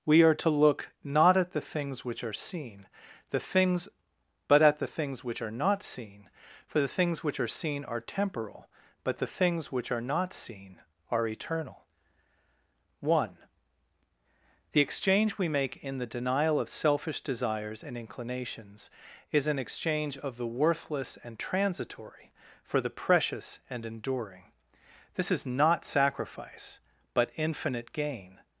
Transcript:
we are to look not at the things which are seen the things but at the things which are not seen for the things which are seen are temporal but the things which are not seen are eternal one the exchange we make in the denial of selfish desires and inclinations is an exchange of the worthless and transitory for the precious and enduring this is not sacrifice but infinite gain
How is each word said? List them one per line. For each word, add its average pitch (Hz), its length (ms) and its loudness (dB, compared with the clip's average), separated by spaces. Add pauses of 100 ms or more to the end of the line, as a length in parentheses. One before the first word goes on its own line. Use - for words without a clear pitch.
we 160 180 8
are 160 120 8
to 156 140 0
look 147 400 4 (140)
not 156 340 6
at 180 140 0
the 151 100 -2
things 139 420 -6
which 120 200 -4
are 113 100 -4
seen 113 540 -8 (420)
the 135 100 0
things 185 480 2 (600)
but 147 140 8
at 151 180 8
the 131 80 -2
things 139 360 -6
which 120 180 -4
are 107 100 -4
not 170 320 0
seen 101 460 -10 (380)
for - 120 0
the 139 80 2
things 175 360 0
which 151 160 -2
are 120 80 0
seen 143 380 -4
are 120 160 -4
temporal 127 680 -6 (360)
but 131 140 0
the 131 100 -2
things 175 440 0
which 123 200 -4
are 120 100 0
not 156 320 -2
seen 98 480 -10 (300)
are 117 160 2
eternal 143 560 -6 (1160)
one 143 380 0 (1300)
the 147 100 6
exchange 202 560 2
we 185 100 0
make 139 360 0
in 135 160 -4
the 123 80 -2
denial 131 520 0
of 117 80 0
selfish - 540 0
desires 110 600 -4
and 143 120 -10
inclinations 117 960 -8 (420)
is 143 140 2
an 143 140 0
exchange 151 580 -2
of 131 200 -6
the 120 100 -2
worthless 139 720 0
and 117 200 -12
transitory - 920 -4 (320)
for - 180 0
the - 80 -4
precious - 680 0 (100)
and 117 160 -8
enduring 110 600 -6 (680)
this - 160 -2
is 175 160 0
not 143 400 2
sacrifice - 920 -2 (340)
but 120 220 4
infinite 151 560 -4
gain 120 500 -8 (200)